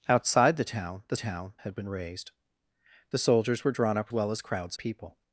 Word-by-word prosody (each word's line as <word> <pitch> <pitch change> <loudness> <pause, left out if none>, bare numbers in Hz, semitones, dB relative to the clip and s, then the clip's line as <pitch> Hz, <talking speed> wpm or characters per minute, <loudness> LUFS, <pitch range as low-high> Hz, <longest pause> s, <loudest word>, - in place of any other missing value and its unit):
Outside 125 +5 +6
the 130 - +1
town 95 -4 -7
the - - -1
town 95 -5 -5
had 105 -3 -8
been 100 -1 -8
raised, 90 -1 -8 0.8
the - - 0
soldiers 120 +2 +3
were 140 - +3
drawn 110 -3 +1
up 105 +2 -3
well 105 -3 0
as 110 - -3
crowds 90 -4 -5
people. 115 -2 -9
110 Hz, 190 wpm, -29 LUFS, 95-120 Hz, 0.8 s, Outside